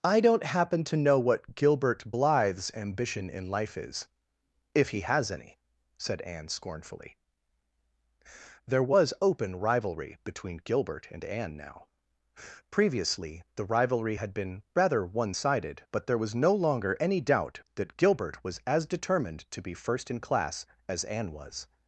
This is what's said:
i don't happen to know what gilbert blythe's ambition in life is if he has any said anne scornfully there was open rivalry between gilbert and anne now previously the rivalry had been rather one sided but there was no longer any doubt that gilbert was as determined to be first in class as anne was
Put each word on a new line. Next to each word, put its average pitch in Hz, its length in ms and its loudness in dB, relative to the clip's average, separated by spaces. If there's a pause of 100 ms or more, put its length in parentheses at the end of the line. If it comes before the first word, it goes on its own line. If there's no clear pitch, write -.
i 196 160 6
don't 226 240 6
happen 175 420 0
to 160 120 0
know 143 220 6
what 120 340 2
gilbert 135 580 2
blythe's 117 640 2
ambition 101 560 -4
in 92 220 -8
life 101 260 -4
is 64 300 -10 (680)
if 143 180 4
he 104 100 -4
has 117 280 0
any - 300 -10 (400)
said 92 220 -4
anne 82 260 -12
scornfully - 720 -12 (1500)
there 131 180 2
was 160 380 4
open 113 360 0
rivalry 92 680 -2
between 87 380 -10
gilbert 110 500 -4
and 82 140 -12
anne 87 320 -8
now 71 320 -18 (840)
previously 92 720 0 (140)
the 107 80 -4
rivalry 113 500 2
had 101 220 -6
been 95 260 -6 (140)
rather 165 280 4
one 101 300 -2
sided 95 640 -2
but 107 160 -2
there 120 100 2
was 110 160 -2
no 156 220 4
longer 131 440 0
any 180 200 0
doubt 113 420 0 (140)
that 95 200 -6
gilbert 170 460 2
was 92 240 -6
as 151 220 0
determined 120 640 -2
to - 100 -10
be 87 140 -8
first - 340 -4
in 120 100 -4
class - 460 -2 (220)
as 92 160 -4
anne 107 280 -4
was - 360 -12 (200)